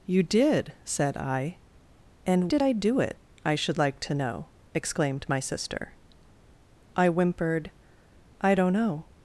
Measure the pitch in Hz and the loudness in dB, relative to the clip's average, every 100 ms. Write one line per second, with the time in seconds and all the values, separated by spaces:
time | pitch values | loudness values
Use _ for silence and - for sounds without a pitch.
0 | - 185 170 208 294 180 - - - - | 2 2 4 4 4 2 -2 -12 -8 -2
1 | 143 - 139 131 139 180 - - - - | -2 -2 -4 -2 -4 -8 -20 -20 -20 -20
2 | - - - 180 180 294 277 226 196 254 | -20 -8 0 2 2 2 2 2 0 2
3 | 131 - - - 156 151 - 156 143 - | -2 -4 -18 -6 -2 -2 -2 0 0 -2
4 | - 143 127 92 - - - 160 - - | -4 -2 -2 -6 -12 -18 -8 -6 -4 -2
5 | 143 139 - 135 - - - - - - | -2 -2 -4 -4 -4 -8 -6 -8 -10 -16
6 | - - - - - - - - - - | -20 -20 -20 -20 -20 -20 -20 -20 -8 2
7 | 180 170 175 - 165 160 165 - - - | 2 4 0 0 -2 -2 -6 -18 -20 -20
8 | _ - - - 196 190 185 196 226 151 | _ -20 -20 -2 2 4 2 2 0 -4
9 | - - | -10 -20